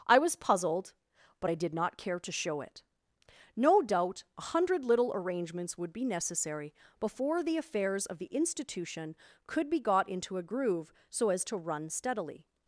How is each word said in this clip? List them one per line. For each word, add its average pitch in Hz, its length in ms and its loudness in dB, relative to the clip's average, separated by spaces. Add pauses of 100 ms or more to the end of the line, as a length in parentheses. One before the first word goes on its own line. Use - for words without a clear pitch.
I 247 120 8
was 320 160 2
puzzled, 180 580 0 (460)
but 175 120 0
I 170 60 2
did 160 180 -2
not 170 240 -2
care 180 220 -4
to 175 140 -10
show 151 280 -4
it. - 220 -14 (720)
No 330 260 6
doubt 196 440 0 (120)
a - 60 -12
hundred 349 420 2
little 240 300 4
arrangements 175 640 -4
would 175 160 -6
be 240 120 -6
necessary 160 680 -4 (280)
before 285 420 0
the 320 140 0
affairs 196 500 -2
of 170 120 -10
the 180 80 -8
institution 180 880 -4 (320)
could 302 220 -2
be 311 120 0
got 196 280 4
into 185 280 -4
a 180 60 -2
groove 190 500 -2 (160)
so 226 200 0
as 185 160 2
to 220 120 -6
run 160 320 -4
steadily. 196 580 -6 (200)